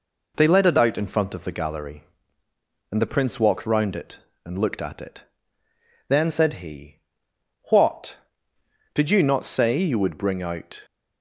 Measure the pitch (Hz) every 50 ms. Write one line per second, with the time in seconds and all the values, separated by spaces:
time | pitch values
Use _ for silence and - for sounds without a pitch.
0 | _ _ _ _ _ _ _ - 151 156 175 196 185 180 143 127 120 120 - -
1 | 104 98 - 110 98 95 - 110 - - 87 - 82 78 78 76 73 71 76 78
2 | _ _ _ _ _ _ _ _ _ _ _ _ _ _ _ _ _ _ - 107
3 | 110 - - 143 135 123 - - 113 104 95 - - 110 113 110 107 101 85 85
4 | - _ - - _ _ _ _ _ 85 90 92 104 101 - - 82 73 - -
5 | - - _ - - _ _ _ _ _ _ _ _ _ _ _ _ _ _ _
6 | _ _ 135 147 160 165 - - 160 151 120 95 90 80 76 71 71 71 _ _
7 | _ _ _ _ _ _ _ _ _ _ _ _ _ - 220 208 156 - - -
8 | - - - _ _ _ _ _ _ _ _ _ _ _ _ _ _ _ _ -
9 | 151 143 202 208 156 135 139 - - - - - 120 113 123 156 190 170 127 104
10 | 98 92 80 - 95 98 95 92 90 85 87 82 - _ - - - _ _ _
11 | _ _ _ _